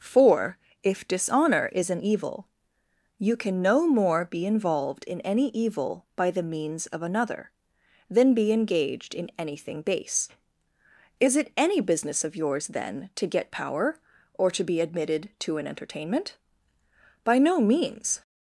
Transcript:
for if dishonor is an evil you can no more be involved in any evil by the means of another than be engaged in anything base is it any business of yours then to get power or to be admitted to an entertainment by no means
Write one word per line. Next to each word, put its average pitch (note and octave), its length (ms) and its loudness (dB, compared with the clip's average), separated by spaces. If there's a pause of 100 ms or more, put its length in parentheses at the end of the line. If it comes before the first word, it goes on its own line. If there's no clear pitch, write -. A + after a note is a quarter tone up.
for F#3 560 4 (240)
if - 280 -2
dishonor A3 640 2
is F3+ 180 -2
an F3 100 -2
evil G3 480 -4 (720)
you G#3+ 180 0
can F#3 280 -2
no C4+ 240 4
more F3+ 380 2
be F3 200 -4
involved E3 600 0
in F3+ 160 -8
any A3+ 280 0
evil A3 560 -4 (100)
by F3+ 140 2
the F3+ 140 -2
means D#3+ 420 -6
of D#3+ 160 -8
another F#3+ 480 -4 (580)
than B3 280 6
be G#3+ 160 4
engaged G#3 640 0
in F3 240 -8
anything D3+ 420 -10
base - 460 -4 (920)
is C4 160 4
it D4 220 0
any E4 220 2
business D#3+ 440 -2
of D#3+ 120 -8
yours D3 320 -2
then C3 480 -8
to G3+ 100 -2
get E3+ 240 -2
power D3+ 500 -4 (360)
or F#3 160 2
to G3 120 -4
be E3+ 160 -2
admitted D#3+ 500 -4 (100)
to D#3+ 180 -4
an C#3+ 80 -6
entertainment D#3+ 720 -6 (840)
by A#3+ 160 4
no E4 200 6
means - 640 0 (200)